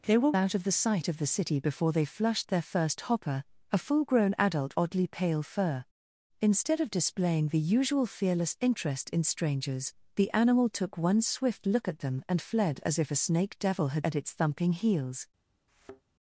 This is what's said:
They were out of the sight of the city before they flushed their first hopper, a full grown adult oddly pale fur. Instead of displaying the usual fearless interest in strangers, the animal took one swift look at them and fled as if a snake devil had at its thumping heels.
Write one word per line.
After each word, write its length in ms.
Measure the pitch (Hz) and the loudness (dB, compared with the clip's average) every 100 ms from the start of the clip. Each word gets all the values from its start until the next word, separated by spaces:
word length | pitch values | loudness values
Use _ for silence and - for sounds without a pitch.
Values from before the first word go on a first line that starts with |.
They 140 | - 226 | 4 4
were 140 | 285 190 | 4 2
out 180 | 190 | 2
of 80 | 196 | 0
the 160 | 190 - | 0 0
sight 300 | 233 208 151 | 0 0 0
of 100 | 151 | -2
the 80 | 147 | -2
city 320 | - 175 143 | -2 0 0
before 340 | 151 - 160 | 0 0 0
they 120 | 160 | 2
flushed 460 | 151 - 220 220 - | -2 0 -2 -2 -2
their 120 | 180 | -4
first 380 | - 180 160 - | 0 -2 0 -4
hopper, 420 | - 233 - 135 - - - | -2 -2 0 -4 -6 -20 -4
a 60 | 185 | -4
full 260 | - 294 | 0 0
grown 280 | 294 254 202 202 | 2 2 2 2
adult 380 | 202 160 139 - | 0 0 -2 -2
oddly 300 | 175 185 185 | 0 0 -2
pale 380 | - 180 156 | -2 0 0
fur. 400 | 151 - 180 131 - _ _ _ _ _ | -2 -2 -2 -2 -8 _ _ _ _ _
Instead 400 | 214 196 - 311 | 0 0 0 -2
of 100 | 294 | 0
displaying 560 | 185 - - 180 160 151 | -2 -2 -2 0 2 2
the 140 | 160 | 0
usual 460 | 156 226 269 285 247 | 2 0 2 0 0
fearless 500 | - 190 175 170 - | 0 0 0 -2 0
interest 500 | 254 240 156 135 - | 0 0 -2 -4 -2
in 120 | 170 | -2
strangers, 720 | 156 - 160 139 139 131 131 - - - | -2 -2 -2 -2 -2 -6 -6 -12 -8 0
the 160 | 196 | 2
animal 360 | 214 233 247 247 | 4 4 4 2
took 300 | - 185 - | 0 -6 0
one 240 | 165 214 | 2 2
swift 420 | 220 - 254 - | 0 -2 -2 0
look 240 | 196 233 190 | 0 0 -2
at 120 | 156 | -4
them 240 | 139 131 - | -4 -4 -2
and 140 | 180 | -2
fled 380 | - 226 190 135 | 0 0 0 -2
as 140 | - 160 | -2 -2
if 140 | 156 | 0
a 40 | 147 | -2
snake 400 | - 165 196 - | 0 0 0 -2
devil 300 | 196 190 143 | -2 0 0
had 140 | 151 | 0
at 100 | 160 | -2
its 180 | 151 - | -4 -6
thumping 400 | - 156 143 175 | -2 -2 2 0
heels. 540 | 170 226 175 127 131 - _ _ _ _ _ - 392 _ _ _ | 2 0 0 -2 -8 -14 _ _ _ _ _ -20 -20 _ _ _